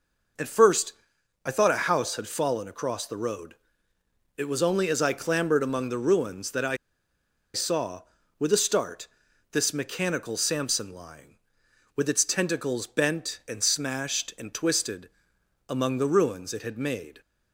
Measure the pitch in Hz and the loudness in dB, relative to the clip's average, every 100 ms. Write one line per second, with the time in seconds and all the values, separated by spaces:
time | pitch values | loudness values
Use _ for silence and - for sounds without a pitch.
0 | _ _ _ - 139 - 220 165 - - | _ _ _ -10 -4 8 8 8 -2 -10
1 | _ _ _ _ - 127 208 123 - 165 | _ _ _ _ -4 4 4 4 2 2
2 | 117 - 104 - 143 117 101 - 135 110 | 2 -6 -6 -2 0 0 -4 -6 -4 -4
3 | - 104 117 98 82 - _ _ _ _ | -6 -4 -4 -4 -10 -18 _ _ _ _
4 | _ _ _ - 143 139 170 190 185 147 | _ _ _ -8 -4 2 2 2 2 2
5 | 147 135 - 165 170 147 135 131 127 120 | 0 0 0 0 4 2 2 -2 -2 -2
6 | 131 190 117 92 98 127 131 131 _ _ | 2 2 2 -6 -6 -4 -2 -4 _ _
7 | _ _ _ _ _ - - 165 107 90 | _ _ _ _ _ -6 -2 -2 -2 -8
8 | - _ _ _ 151 202 - 202 95 85 | -16 _ _ _ 2 2 4 2 0 -10
9 | - _ _ _ _ 151 - 147 131 - | -16 _ _ _ _ 0 0 -2 -6 -2
10 | 185 151 117 110 - 151 135 - 98 90 | -2 -2 -4 -2 0 -2 0 -2 -4 -14
11 | 82 80 69 _ _ _ _ _ _ - | -18 -20 -20 _ _ _ _ _ _ -2
12 | 143 143 - - 180 160 143 120 - - | 0 2 2 0 0 -2 -2 -4 -2 2
13 | 147 160 - - - 107 - - 139 135 | 2 0 -6 -12 -12 -2 0 0 -2 -4
14 | 139 - - - 110 - 165 156 - 95 | -2 -4 -4 -10 -12 -2 0 2 -2 -8
15 | 90 _ _ _ _ _ - 131 127 127 | -12 _ _ _ _ _ -6 -2 0 0
16 | 139 185 147 92 92 107 120 113 143 113 | 4 4 4 0 -8 -8 -8 -4 -4 -4
17 | 78 - _ _ _ | -8 -20 _ _ _